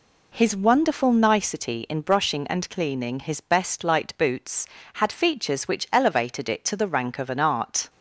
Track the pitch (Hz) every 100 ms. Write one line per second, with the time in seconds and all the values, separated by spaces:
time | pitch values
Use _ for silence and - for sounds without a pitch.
0 | _ _ _ - 226 196 208 262 320 -
1 | 254 233 220 214 - - - 117 - 156
2 | 147 196 - 147 143 180 - - 156 135
3 | 120 135 - 151 _ 175 185 - 170 156
4 | - - 147 127 - - - - - -
5 | 214 - 349 277 - 139 - 139 - 240
6 | 254 131 120 - 117 107 - 202 208 147
7 | 123 120 131 131 156 123 - - - _